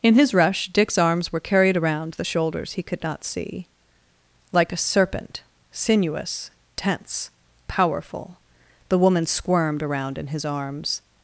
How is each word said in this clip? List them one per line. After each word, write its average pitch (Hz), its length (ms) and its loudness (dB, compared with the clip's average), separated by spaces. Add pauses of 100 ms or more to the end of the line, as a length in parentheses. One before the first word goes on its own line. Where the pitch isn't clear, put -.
In 226 120 8
his 262 180 6
rush, 180 400 4
Dick's 208 240 2
arms 170 340 2
were 165 80 -4
carried 190 380 2
around 160 360 -2
the - 100 -8
shoulders 165 520 -4
he 180 80 -6
could - 220 -8
not 156 200 -6
see. - 420 -8 (840)
Like 175 200 2
a 170 60 -6
serpent, - 640 0 (300)
sinuous, 175 800 0 (260)
tense, - 540 -4 (380)
powerful, 170 720 -4 (500)
the 185 100 2
woman 180 280 4
squirmed 160 560 0
around 139 360 -4
in 151 100 -8
his 151 180 -6
arms. 143 560 -6 (220)